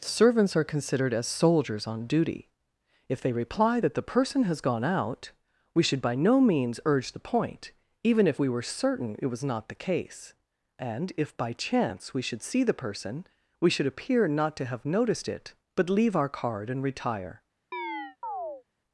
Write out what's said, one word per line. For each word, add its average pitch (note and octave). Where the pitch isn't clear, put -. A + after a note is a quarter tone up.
Servants A3+
are D#3+
considered C3+
as A#2
soldiers D3
on A2+
duty; -
if C3
they C3
reply G#3+
that G#3
the -
person C4
has E3
gone A#2+
out, D3
we E3
should C3+
by B2
no G3
means C#3+
urge C#3+
the -
point, -
even A3
if D3
we C#3+
were A#2+
certain B2+
it C#3+
was A#2+
not B2
the A2+
case; -
and C3+
if D3+
by A#2+
chance E3
we C3+
should B2
see B3+
the A3+
person, A2
we E3+
should D3+
appear A3+
not D3+
to C3+
have A#2+
noticed F#3
it, -
but E3+
leave G#3
our C#3+
card A2
and C3
retire. A#2